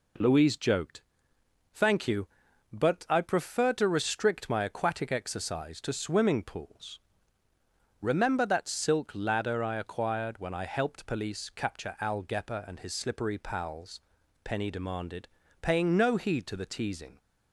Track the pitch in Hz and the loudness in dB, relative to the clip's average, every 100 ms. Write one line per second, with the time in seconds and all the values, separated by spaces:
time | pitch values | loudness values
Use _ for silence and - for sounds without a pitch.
0 | _ - 113 139 147 - - 98 82 - | _ 2 4 6 6 4 2 2 0 -12
1 | _ _ _ _ _ _ _ - 214 208 | _ _ _ _ _ _ _ 2 4 4
2 | - 101 98 _ _ _ _ 107 160 175 | 2 -2 -4 _ _ _ _ 2 2 2
3 | - 165 170 185 - - 247 247 202 160 | 0 0 2 -2 0 0 0 2 2 2
4 | - - 214 180 - 113 101 - 170 - | 0 2 2 0 -2 0 0 0 -2 0
5 | 139 123 - 117 - 82 78 82 - 139 | -2 -2 -2 -6 -4 -6 -6 -8 -6 -6
6 | - 180 220 131 - 85 73 - - - | 0 2 4 2 -2 -12 -12 -16 -16 -18
7 | _ _ _ _ _ _ _ _ _ _ | _ _ _ _ _ _ _ _ _ _
8 | 104 147 247 262 233 - - - - 156 | 0 2 4 2 2 2 0 -2 2 2
9 | 139 98 104 110 117 117 113 110 104 - | 0 -4 2 2 2 0 0 -2 -4 -2
10 | 113 110 113 113 90 90 92 - 143 - | 0 0 -4 -6 -6 -4 -4 -2 -2 -4
11 | - 110 107 104 - - 123 - 101 - | -6 -4 -2 -6 -10 -4 -4 -4 -10 -4
12 | 107 104 98 104 - - 95 92 92 - | -2 -2 -2 -4 -4 -8 -8 -10 -8 -4
13 | 127 - 113 101 - 95 85 78 90 - | -4 -2 -2 -2 -4 -4 -4 -8 -14 -18
14 | _ _ _ _ - 107 101 95 92 90 | _ _ _ _ -4 -2 -2 -4 -4 -4
15 | 87 87 - _ _ _ - 165 175 180 | -6 -10 -14 _ _ _ 0 2 4 6
16 | 240 226 208 147 - 95 95 - 110 85 | 4 2 0 -2 -2 -8 -6 -4 -4 -4
17 | 69 - _ _ _ | -10 -18 _ _ _